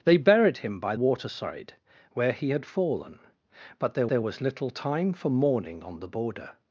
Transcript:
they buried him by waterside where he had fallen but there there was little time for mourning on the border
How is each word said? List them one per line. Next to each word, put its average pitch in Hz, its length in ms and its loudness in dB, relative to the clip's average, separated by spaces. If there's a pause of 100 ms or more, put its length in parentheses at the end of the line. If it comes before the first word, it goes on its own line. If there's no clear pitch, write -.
they 170 140 6
buried 196 400 6
him 104 220 -8
by 101 160 -2
waterside 110 800 -2 (400)
where 123 180 2
he 135 180 -4
had 139 160 -2
fallen 110 540 -4 (580)
but 127 160 -2
there 123 140 0
there 123 140 2
was 107 200 -4
little 135 300 -4
time 165 420 -2
for 165 180 -2
mourning 120 520 0
on 85 180 -14
the 90 80 -10
border 110 440 -6 (180)